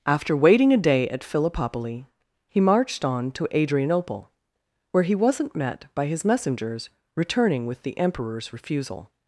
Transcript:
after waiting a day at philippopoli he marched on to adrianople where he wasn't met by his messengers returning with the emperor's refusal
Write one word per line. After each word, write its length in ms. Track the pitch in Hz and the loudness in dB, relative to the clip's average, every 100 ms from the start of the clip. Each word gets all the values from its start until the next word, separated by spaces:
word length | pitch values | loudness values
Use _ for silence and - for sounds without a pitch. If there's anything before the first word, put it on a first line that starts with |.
after 300 | - 147 - | 2 0 2
waiting 380 | 147 156 233 269 | 4 6 8 6
a 40 | 254 | 4
day 300 | 160 131 123 | 4 2 0
at 120 | 127 | -4
philippopoli 840 | - 156 160 170 123 120 117 120 135 _ _ _ _ | -4 -2 0 -2 -4 -4 -8 -10 -14 _ _ _ _
he 100 | 202 | 2
marched 460 | 190 214 254 - | 4 4 0 -2
on 260 | 143 123 127 | -2 -2 -4
to 140 | - 165 | -4 -2
adrianople 760 | 151 151 139 139 175 175 101 - _ _ _ _ _ _ | 0 0 0 2 0 -2 -10 -12 _ _ _ _ _ _
where 100 | 185 | -2
he 120 | 175 | 0
wasn't 420 | 202 233 285 294 160 | 0 0 0 -6 -4
met 300 | 131 - - | -6 -6 -10
by 140 | - 143 | -6 -4
his 180 | 160 | -2
messengers 640 | 202 247 143 123 110 113 - _ _ | 0 0 -2 -4 -6 -8 -12 _ _
returning 520 | - 170 247 233 135 120 | -6 -2 0 0 0 -4
with 160 | 127 | -6
the 160 | 139 - | -8 -2
emperor's 540 | 180 175 113 113 - | -2 -2 -8 -8 -10
refusal 580 | 120 - 147 135 95 101 _ | -16 -6 -6 -6 -12 -16 _